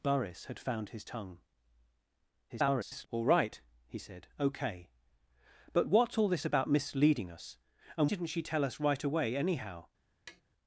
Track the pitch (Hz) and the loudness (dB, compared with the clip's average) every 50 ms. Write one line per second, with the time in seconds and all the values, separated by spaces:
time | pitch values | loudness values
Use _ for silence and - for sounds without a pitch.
0 | - 139 139 139 113 90 87 - - - 120 - - 135 120 110 107 101 - 107 | 2 2 2 2 0 -2 -6 -10 -10 -10 -10 -6 -4 -4 -2 -2 -4 -6 -8 -12
1 | - - - 117 101 92 90 - _ _ _ _ _ _ _ _ _ _ _ _ | -10 -8 -8 -8 -8 -8 -12 -16 _ _ _ _ _ _ _ _ _ _ _ _
2 | _ _ _ _ _ _ _ _ _ _ - 110 139 139 139 123 101 - - - | _ _ _ _ _ _ _ _ _ _ -2 0 2 2 2 0 -2 -4 -10 -14
3 | - _ - 117 113 123 170 175 123 110 - - _ _ _ _ _ _ - 107 | -10 _ -4 0 4 4 4 4 4 0 -4 -12 _ _ _ _ _ _ -10 -10
4 | - - 95 90 - _ _ - 143 139 139 - 147 117 92 90 87 _ _ _ | -10 -10 -14 -16 -16 _ _ 0 0 0 0 0 -4 -4 -4 -6 -14 _ _ _
5 | _ _ _ _ _ _ _ _ _ - - - - - - 170 - - 170 220 | _ _ _ _ _ _ _ _ _ -20 -20 -20 -20 -2 0 0 2 4 4 4
6 | 247 233 - 226 214 190 180 151 - 147 135 135 135 - 143 147 - - - 135 | 4 4 2 0 2 2 2 0 0 0 0 0 2 4 2 2 2 0 2 4
7 | 143 156 151 127 95 87 85 - - - - _ _ _ _ _ - - - - | 6 6 6 4 -2 -8 -10 -14 -16 -18 -18 _ _ _ _ _ -20 -12 0 2
8 | 151 - 208 175 175 156 - 170 156 - 160 151 143 131 - - 147 147 143 - | 2 2 2 -2 -4 -4 -2 -4 -4 -2 0 0 0 0 -2 0 0 0 2 2
9 | - 143 147 165 139 113 120 139 151 185 175 123 110 101 90 85 - _ _ _ | 0 0 0 0 0 0 0 0 0 0 0 -2 -4 -8 -10 -12 -14 _ _ _
10 | _ _ _ _ _ - - _ _ _ _ _ _ | _ _ _ _ _ -20 -20 _ _ _ _ _ _